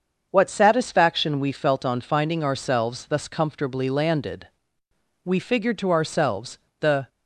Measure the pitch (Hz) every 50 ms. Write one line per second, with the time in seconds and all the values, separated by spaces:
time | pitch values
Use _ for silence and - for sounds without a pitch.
0 | _ _ _ _ _ _ - 190 185 - - - 208 202 226 254 233 - - 190
1 | 170 170 - - - 160 147 139 139 139 127 - - 147 135 135 - 131 123 123
2 | - - 156 151 151 156 170 165 151 139 135 - - - 131 120 113 117 127 -
3 | - _ 151 147 - - - - 160 151 - - 147 131 127 131 131 131 135 143
4 | 156 165 165 147 117 98 90 92 - - _ _ _ _ _ _ _ _ _ _
5 | _ _ _ _ _ 175 185 180 - - 247 247 196 240 226 - 196 185 170 160
6 | 156 - - 180 156 127 101 95 120 - - _ _ _ _ _ - 151 143 139
7 | 131 _ _ _ _